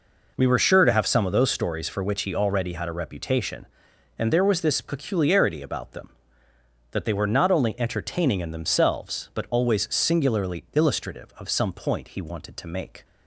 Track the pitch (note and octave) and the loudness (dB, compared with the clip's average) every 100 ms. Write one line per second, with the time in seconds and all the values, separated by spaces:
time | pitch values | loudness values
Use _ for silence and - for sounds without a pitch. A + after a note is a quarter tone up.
0 | _ _ _ - B2+ B2 - F#3+ D3 G#2 | _ _ _ 0 4 4 4 6 6 4
1 | G2+ A#2+ G2 G2+ C3 - F#2+ D#2+ D#2+ - | 2 0 2 2 2 0 -4 -4 -6 -4
2 | F#2+ G2 G2+ E2+ G#2 G2 F2+ E2 E2+ E2 | -2 -2 -2 0 0 0 -2 -4 -6 -4
3 | E2 D#2 - B2+ - A#1 - _ _ _ | -6 -10 -2 -2 -2 -10 -14 _ _ _
4 | _ - A2+ E3 G3 F3+ D#3+ - - C3+ | _ -4 0 2 2 2 0 -2 -6 -10
5 | - F#3 D3 G3 A#2 D#2+ C#2 C#2+ A#1+ - | -4 0 2 4 2 -2 -6 -8 -8 -12
6 | - _ _ _ _ _ _ _ _ G#2+ | -14 _ _ _ _ _ _ _ _ -4
7 | A2+ G2+ G#2 A#2+ F3+ E3+ A#2 - A#2 G#2+ | -2 0 2 2 4 4 2 0 -2 -2
8 | - - D#3+ G2 E2+ D#2+ D#2+ - D3 C2+ | -4 0 2 2 -2 -4 -2 2 2 2
9 | - - - - - A#2+ A#2+ G#2 - - | -6 -10 -8 -8 -2 0 2 2 0 -2
10 | - E3+ C3+ A2 F#2 F2 - D3 D#3+ - | 0 2 2 2 0 -4 -2 2 2 0
11 | - C2 - - G2 - G#2 - - G2 | -6 -10 -16 -14 -6 -2 -2 -2 -2 -2
12 | C2 - E2 E2+ - - E2+ F2+ D#2 - | -4 -8 -6 -8 -10 -12 -8 -6 -8 -14
13 | _ _ | _ _